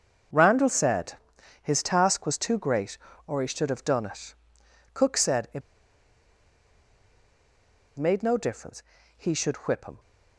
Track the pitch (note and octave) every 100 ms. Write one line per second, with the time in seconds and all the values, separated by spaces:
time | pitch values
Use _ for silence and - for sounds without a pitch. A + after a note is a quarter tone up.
0 | _ _ _ C#3+ F3 B3+ C4+ - C#3 G2
1 | - - _ _ - - - D3 - F3+
2 | F#3+ - - - - A3+ C#3+ A#2 G2+ -
3 | - - - C#3+ C3 - D3 B2+ - B2+
4 | G#2 - - - _ _ _ _ _ -
5 | C4+ - - B2+ A2 C#3 - _ _ _
6 | _ _ _ _ _ _ _ _ _ _
7 | _ _ _ _ _ _ _ _ _ -
8 | D#3 G3 A3+ A#3+ C3 - - - _ _
9 | _ _ - D#3 D#3 - - A#2 - -
10 | _ _ _